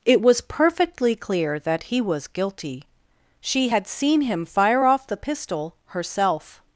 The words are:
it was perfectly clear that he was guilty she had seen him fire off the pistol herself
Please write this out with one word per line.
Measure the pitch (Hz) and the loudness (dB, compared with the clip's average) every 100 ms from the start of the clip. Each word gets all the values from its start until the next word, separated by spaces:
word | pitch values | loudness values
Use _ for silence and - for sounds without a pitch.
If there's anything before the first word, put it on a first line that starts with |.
it | - 240 | 4 4
was | 233 240 | 4 2
perfectly | - - 330 330 349 - 240 | -2 0 0 2 -4 0 -2
clear | 226 - 185 151 151 | -2 -4 -2 -2 -4
that | 165 160 | -2 -4
he | - 247 | -2 -4
was | 208 151 - | -2 -4 -6
guilty | - 196 190 156 131 - _ _ _ _ _ | -6 -6 -6 -12 -12 -16 _ _ _ _ _
she | - 269 254 | -4 -2 0
had | 226 190 | 0 -2
seen | - 285 311 | -4 0 2
him | 262 175 | 0 -4
fire | 170 - 202 254 | -2 0 2 4
off | 262 269 - | 2 2 -2
the | |
pistol | 202 - 302 - 160 156 _ _ | -8 -6 -8 -6 -6 -8 _ _
herself | 180 170 - 196 156 - - _ | -8 -6 0 0 0 -6 -20 _